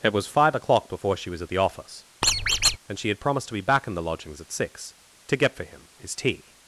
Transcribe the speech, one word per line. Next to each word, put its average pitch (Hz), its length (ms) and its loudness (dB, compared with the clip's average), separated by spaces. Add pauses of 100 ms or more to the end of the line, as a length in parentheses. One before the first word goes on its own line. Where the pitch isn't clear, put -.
It 107 100 4
was 101 120 0
five 151 300 4
o'clock 117 340 2
before 95 260 0
she - 140 -10
was 87 120 -6
at 85 100 -8
the 90 80 -2
office, - 480 -2 (840)
and 98 80 -4
she - 120 -2
had 104 120 -2
promised 139 280 0
to - 40 -8
be 104 80 -2
back 110 260 4
in 110 60 -6
the 85 80 -2
lodgings 80 400 -6
at - 100 -14
six, - 440 -6 (320)
to 139 100 0
get 131 180 2
for - 80 -10
him - 340 -16
his - 180 -10
tea. - 420 -4 (120)